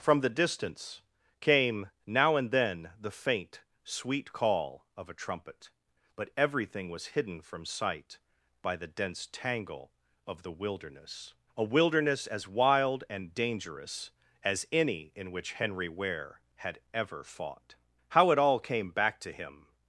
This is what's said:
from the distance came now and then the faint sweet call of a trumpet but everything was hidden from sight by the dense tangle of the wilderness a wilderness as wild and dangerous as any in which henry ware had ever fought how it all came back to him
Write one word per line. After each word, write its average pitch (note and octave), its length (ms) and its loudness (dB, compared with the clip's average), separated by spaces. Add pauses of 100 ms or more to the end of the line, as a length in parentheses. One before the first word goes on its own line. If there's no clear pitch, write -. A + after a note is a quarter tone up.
from D3 200 6
the C3 80 2
distance - 720 -2 (380)
came B2 500 4 (160)
now C#3 280 4
and C3 140 2
then G2 400 2 (100)
the G#2+ 120 -6
faint G#2 500 -2 (220)
sweet - 500 -6
call E2 540 0 (100)
of F2 140 -12
a - 20 -12
trumpet - 560 -10 (460)
but G#2+ 200 -8
everything B2 540 0
was E2+ 240 -8
hidden F#2+ 300 -4
from E2 240 -12
sight F2 500 -6 (460)
by F2+ 140 0
the E2 100 -8
dense F2+ 440 -6
tangle F2+ 600 -6 (340)
of F2 160 -10
the - 100 -8
wilderness E2 840 -8 (200)
a A2+ 80 -2
wilderness D3+ 600 4
as G#2 220 -6
wild C3 640 4
and F#2+ 240 -8
dangerous F#2+ 760 -4 (300)
as G2 300 -2
any A2 440 0
in F#2 180 -10
which - 260 -8
henry F#2 300 -2
ware E2 500 -6 (160)
had F2 240 -8 (140)
ever G#2 280 -4
fought - 540 -12 (320)
how F3 240 8
it C#3 80 6
all C#3+ 180 6
came A2 340 -4
back G#2+ 280 2
to F2 140 -12
him D2 340 -12 (200)